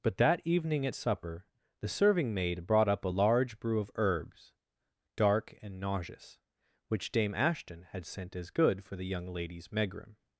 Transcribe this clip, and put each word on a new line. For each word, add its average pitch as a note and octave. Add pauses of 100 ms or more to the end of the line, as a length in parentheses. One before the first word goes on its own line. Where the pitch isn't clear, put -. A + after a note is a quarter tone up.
But A2
that D3+
evening D#3+
at B2+
supper, F2 (340)
the G2+
serving F3+
maid F2
brought G#2+
up G2+
a F#2+
large A2
brew A2+
of G#2
herbs, - (640)
dark G#2+
and G2
nauseous, G2 (480)
which -
Dame G#2+
Ashton G2
had F#2
sent F2+
as F2
good A2+
for -
the F#2
young F#2
lady's F2
megrim. G#2 (220)